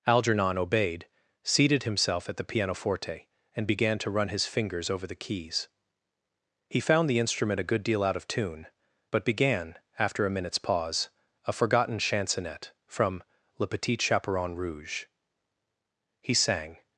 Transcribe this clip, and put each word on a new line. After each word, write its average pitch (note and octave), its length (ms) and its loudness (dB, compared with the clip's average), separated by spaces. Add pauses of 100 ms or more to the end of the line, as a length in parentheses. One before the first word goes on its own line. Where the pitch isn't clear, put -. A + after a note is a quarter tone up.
Algernon A2 500 4
obeyed, F#2 480 0 (380)
seated C#3+ 400 4
himself F#2+ 440 0
at G2+ 100 -8
the - 60 -6
pianoforte, F#2 840 -2 (280)
and A2 120 -2
began A2 320 2
to - 100 -2
run G2+ 200 0
his G2+ 180 -2
fingers F2 420 -2
over F#2+ 160 -2
the F2+ 100 -10
keys. E2+ 520 -6 (1000)
He B2+ 100 0
found D#3+ 300 4
the A#2+ 100 4
instrument G#2+ 400 0
a F#2 100 -4
good A2 140 0
deal G#2+ 200 2
out F#2+ 120 2
of F2 120 -8
tune; E2 400 -4 (440)
but G#2+ 140 0
began, G2+ 520 0 (200)
after G#2+ 280 0
a F#2+ 60 0
minute's F#2 280 -2
pause, E2 500 -2 (360)
a B2 80 -2
forgotten A#2 460 2
chansonette, F#2 720 -4 (160)
from F#2 360 -2 (340)
"Le G#2 100 -2
Petit A2+ 320 -2
Chaperon F#2 560 0
Rouge." E2 500 -8 (1160)
He B2+ 120 -2
sang E2 460 0 (180)